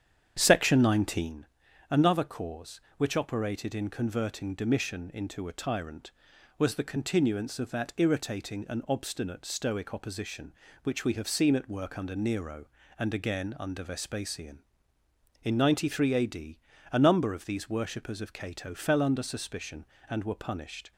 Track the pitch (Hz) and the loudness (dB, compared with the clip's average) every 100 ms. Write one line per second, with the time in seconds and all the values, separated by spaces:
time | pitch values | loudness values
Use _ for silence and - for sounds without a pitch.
0 | _ _ _ - - 170 - 135 120 107 | _ _ _ 0 6 8 8 8 8 6
1 | 98 - 82 78 - _ _ _ _ 139 | 2 0 -4 -8 -16 _ _ _ _ 4
2 | 170 170 139 - 87 80 - - _ _ | 6 4 -2 -6 -8 -8 -14 -18 _ _
3 | 143 160 143 117 107 101 107 107 104 - | 0 0 -2 -2 -2 -4 -6 -4 -6 -2
4 | 117 113 107 - 98 95 110 131 - 90 | -2 0 -2 -4 -8 -2 2 2 0 -6
5 | 87 113 98 - 90 - - 110 80 76 | -10 -8 -8 -6 -8 -6 -4 -4 -4 -10
6 | - _ _ - - _ 147 - 143 143 | -16 _ _ -20 -20 _ 0 0 -4 -4
7 | - 185 131 104 117 - 120 120 120 - | 0 4 4 2 -4 -6 -4 -4 -4 2
8 | 165 143 - 101 - 101 101 117 - 135 | 4 4 0 -6 -6 -8 -4 -6 -2 -2
9 | - - 98 87 - - 127 104 92 107 | -2 -4 -6 -6 -8 -4 -2 -2 -4 -8
10 | 113 95 101 - - _ - - - 127 | -8 -8 -8 -10 -14 _ -20 -6 -4 0
11 | 131 113 104 - 156 131 - 98 92 - | 0 0 -2 2 4 4 0 -8 -6 -6
12 | 92 95 110 110 80 76 73 _ - - | -6 -2 0 0 -4 -10 -16 _ -20 -4
13 | 113 104 110 95 95 - 98 95 90 87 | -2 0 -2 -2 -4 -6 -8 -6 -8 -8
14 | - 107 101 - 78 69 _ _ _ _ | -6 -6 -6 -8 -10 -16 _ _ _ _
15 | _ _ _ _ 117 113 139 151 151 - | _ _ _ _ 0 4 6 4 0 2
16 | 139 127 117 87 78 80 _ - - 123 | 2 4 0 -4 -12 -16 _ -20 -2 6
17 | 147 190 123 90 - 98 - 110 110 113 | 8 8 2 -2 -4 -6 -4 -4 -4 -6
18 | - 104 107 - 90 87 - 90 - 147 | -8 -8 -8 -8 -10 -8 -10 -4 2 4
19 | 143 131 123 - - 92 - 78 - _ | 4 2 0 -6 -6 -8 -10 -12 -16 _
20 | - 110 101 101 - 92 76 - - | -6 -4 -4 -4 -4 -6 -8 -14 -14